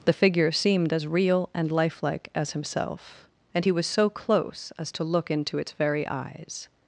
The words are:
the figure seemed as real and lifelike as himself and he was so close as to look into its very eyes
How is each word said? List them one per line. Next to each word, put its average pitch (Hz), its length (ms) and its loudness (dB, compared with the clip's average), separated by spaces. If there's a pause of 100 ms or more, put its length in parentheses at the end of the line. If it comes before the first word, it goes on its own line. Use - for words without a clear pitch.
the 170 80 6
figure 170 380 4
seemed 180 400 2
as 160 140 -2
real 180 480 2
and 160 180 -2
lifelike 160 640 -2
as 151 200 -4
himself - 760 -6 (260)
and 175 120 0
he 190 80 4
was 170 160 0
so 214 220 2
close - 680 -2
as 156 140 -8
to - 120 -6
look 165 260 0
into 151 280 -2
its - 140 -6
very 147 340 0
eyes - 640 -10 (180)